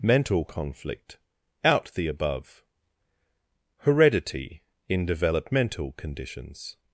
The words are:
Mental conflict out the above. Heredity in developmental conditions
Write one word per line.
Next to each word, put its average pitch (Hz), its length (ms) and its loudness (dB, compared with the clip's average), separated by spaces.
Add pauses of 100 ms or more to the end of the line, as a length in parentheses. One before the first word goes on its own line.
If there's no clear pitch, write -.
Mental 107 400 2
conflict - 760 -8 (440)
out - 300 2
the 85 140 -2
above. 71 560 -4 (1160)
Heredity 143 800 2 (240)
in 92 160 0
developmental 85 880 0
conditions 71 880 -12 (160)